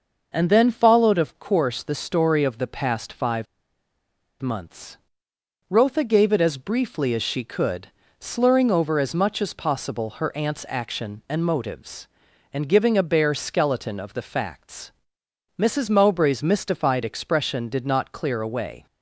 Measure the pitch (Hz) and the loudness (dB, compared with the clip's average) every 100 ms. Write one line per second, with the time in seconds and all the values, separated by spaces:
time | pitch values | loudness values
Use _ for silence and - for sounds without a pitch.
0 | _ _ _ 156 170 208 240 - 226 233 | _ _ _ -2 4 4 4 4 6 6
1 | 226 180 151 _ - 185 135 - - 147 | 6 2 0 _ -2 0 0 -2 -6 -6
2 | - 175 160 156 139 113 127 - 135 113 | -2 0 2 2 0 -2 -8 -4 -2 -2
3 | - - 120 113 113 _ _ _ _ _ | -6 -6 -2 -2 -6 _ _ _ _ _
4 | _ _ _ _ 131 107 82 - - - | _ _ _ _ -6 -6 -8 -18 -20 -20
5 | _ _ _ _ _ _ _ 196 262 311 | _ _ _ _ _ _ _ 2 2 0
6 | 240 214 208 202 170 139 - 240 247 - | 2 4 4 4 2 0 -4 -4 -2 -2
7 | 135 113 - 131 113 - 131 90 - _ | 0 0 -2 -6 -6 -2 -2 -2 -12 _
8 | _ _ - - 247 262 247 175 156 156 | _ _ -10 0 4 4 4 2 2 0
9 | 135 170 202 - 196 - 160 135 - 117 | 0 0 -2 -2 -6 -4 -4 -2 -4 -6
10 | 110 - 156 147 151 147 - 127 113 - | -6 -4 -6 -2 -4 -6 -8 -8 -6 -8
11 | 107 107 _ 156 170 156 110 76 - - | -8 -10 _ -2 0 -2 -4 -10 -14 -18
12 | - _ _ _ _ 143 143 202 233 214 | -18 _ _ _ _ -6 2 2 4 2
13 | 165 165 151 147 - - 147 123 117 101 | 2 2 2 0 -2 0 0 0 -4 -8
14 | 101 - - 135 98 69 _ - - _ | -6 -8 -6 -6 -6 -10 _ -18 -18 _
15 | _ _ _ _ _ - 220 285 214 202 | _ _ _ _ _ -2 -2 0 2 4
16 | 202 175 147 127 151 202 - 180 143 127 | 4 4 2 2 0 0 -2 -2 0 0
17 | 117 - - 156 - 127 117 135 127 135 | -4 -10 -2 -2 -2 -4 -4 -4 -2 -2
18 | - - 151 117 110 120 92 60 _ _ | -2 -6 -4 -4 -4 -4 -6 -10 _ _